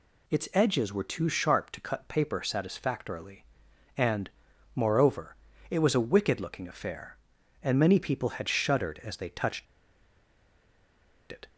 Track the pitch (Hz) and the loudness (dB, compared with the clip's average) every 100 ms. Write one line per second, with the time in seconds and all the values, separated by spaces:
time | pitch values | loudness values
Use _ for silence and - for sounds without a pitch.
0 | _ _ _ 151 - 185 220 151 104 101 | _ _ _ -4 0 2 2 2 0 -2
1 | 92 - 160 - - 123 - - - 135 | -4 -2 -2 0 2 2 2 -14 -8 -8
2 | - 156 151 92 - 104 95 - - - | -2 -2 0 -2 -4 -4 -6 -4 -4 -4
3 | - 85 92 98 - _ - _ _ - | -8 -8 -10 -18 -20 _ -20 _ _ 0
4 | 123 107 95 _ _ _ _ - 113 110 | 0 0 -4 _ _ _ _ 0 2 6
5 | 139 - 78 - - - - 165 151 127 | 4 2 -14 -20 -20 -20 -6 0 4 2
6 | 113 190 202 120 90 - 90 - 95 80 | 4 4 4 -2 -4 -10 -12 -8 -8 -8
7 | - - _ _ _ _ 139 131 156 196 | -12 -20 _ _ _ _ 0 4 6 6
8 | - 135 123 - 107 - - 135 87 76 | 2 -2 -2 -4 -2 -2 0 0 -2 -8
9 | 110 - 87 - 113 - _ _ _ _ | -12 -8 -10 -4 -4 -4 _ _ _ _
10 | _ _ _ _ _ _ _ _ _ _ | _ _ _ _ _ _ _ _ _ _
11 | _ _ _ - - | _ _ _ -18 -18